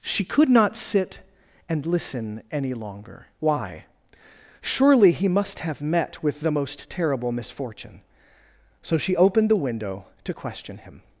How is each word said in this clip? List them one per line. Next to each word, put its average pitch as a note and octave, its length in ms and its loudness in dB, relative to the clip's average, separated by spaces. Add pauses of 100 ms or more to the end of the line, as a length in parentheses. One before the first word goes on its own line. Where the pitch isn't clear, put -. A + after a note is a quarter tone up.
She - 220 -4
could D4 260 2
not A#3 260 4
sit - 460 -2 (480)
and D3+ 160 -2
listen A#2 640 -4
any C3+ 220 -4
longer; G2+ 540 -12 (120)
why A2+ 460 -2 (760)
surely B3+ 500 6
he D#3+ 160 0
must F#3+ 320 -2
have D#3 220 -6
met D#3 400 -2
with D3 200 -2
the D#3 100 0
most C#3+ 380 -4
terrible C3+ 420 -2
misfortune, A#2 720 -10 (800)
so - 160 -2
she F3+ 180 0
opened G3 340 4
the G#3+ 60 6
window A2 500 -4 (180)
to - 100 -6
question - 460 -10
him. - 220 -20 (180)